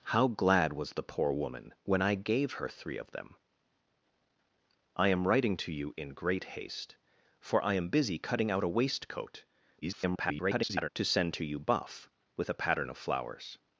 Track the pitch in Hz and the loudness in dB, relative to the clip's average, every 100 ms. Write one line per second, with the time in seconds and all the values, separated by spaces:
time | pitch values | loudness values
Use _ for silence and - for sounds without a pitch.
0 | - 110 127 107 92 95 80 73 76 - | 2 4 4 4 6 6 4 0 -4 -6
1 | - - 73 71 67 62 52 - - 95 | -6 0 0 2 -2 -6 -14 -12 0 2
2 | 95 101 101 120 143 - 67 - 80 58 | 4 0 2 0 0 -4 -6 -6 -8 -8
3 | - - 50 - _ _ _ _ _ _ | -8 -10 -12 -18 _ _ _ _ _ _
4 | _ _ _ _ _ _ _ _ _ - | _ _ _ _ _ _ _ _ _ 2
5 | 98 92 90 117 117 90 - 76 71 - | 4 4 4 4 4 0 -2 -4 -6 -6
6 | 71 69 85 95 - - 50 - - - | -10 -4 -2 -2 -4 -12 -10 -12 -12 -18
7 | _ _ _ _ - 113 101 98 87 147 | _ _ _ _ 0 2 4 0 2 2
8 | 120 - - 117 110 95 92 101 135 - | 2 -2 -2 0 2 2 2 2 0 -2
9 | - - - - _ _ _ _ 78 - | -6 -8 -8 -14 _ _ _ _ -8 -2
10 | 90 90 87 73 95 113 113 95 78 - | -2 0 -2 0 0 0 0 -2 -2 -2
11 | 101 98 85 - 78 73 76 120 - - | 0 2 2 0 -4 -2 0 0 -2 -14
12 | - _ _ - - - - 78 65 64 | -20 _ _ -4 -4 -2 0 0 0 -6
13 | - 67 58 - - - _ | -2 -2 -2 -10 -14 -16 _